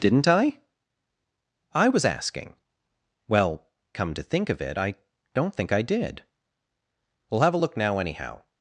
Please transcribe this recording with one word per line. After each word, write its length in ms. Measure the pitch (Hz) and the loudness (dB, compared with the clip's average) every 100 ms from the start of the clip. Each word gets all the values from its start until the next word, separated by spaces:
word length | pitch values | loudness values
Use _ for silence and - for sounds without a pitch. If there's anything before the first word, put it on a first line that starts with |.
"Didn't 260 | 101 127 156 | 4 4 4
I?" 300 | 180 285 - _ _ _ _ _ _ _ _ _ _ _ | 4 2 -2 _ _ _ _ _ _ _ _ _ _ _
"I 140 | 151 233 | 0 2
was 180 | 254 | 4
asking." 500 | 107 69 - - 78 - _ _ _ _ _ _ - | 0 -2 -8 -10 -14 -20 _ _ _ _ _ _ 0
"Well, 400 | 107 92 80 _ _ _ | 2 2 -2 _ _ _
come 220 | - 90 | -6 -4
to 80 | 76 | -4
think 260 | - 170 208 | -4 -2 -2
of 120 | 92 | -4
it, 160 | 69 78 | -4 -4
I 180 | 98 101 _ _ _ | -4 -6 _ _ _
don't 220 | 127 180 | -4 -4
think 160 | - 92 | -4 -2
I 100 | 104 | -2
did. 400 | 117 214 67 - _ _ _ _ _ _ _ _ _ _ _ | 0 -2 -4 -10 _ _ _ _ _ _ _ _ _ _ _
We'll 120 | 110 | 2
have 120 | 160 | 2
a 40 | 175 | 2
look 200 | 165 - | -2 0
now, 240 | 107 98 | 0 0
anyhow." 420 | 87 73 64 53 _ _ | -2 -6 -12 -12 _ _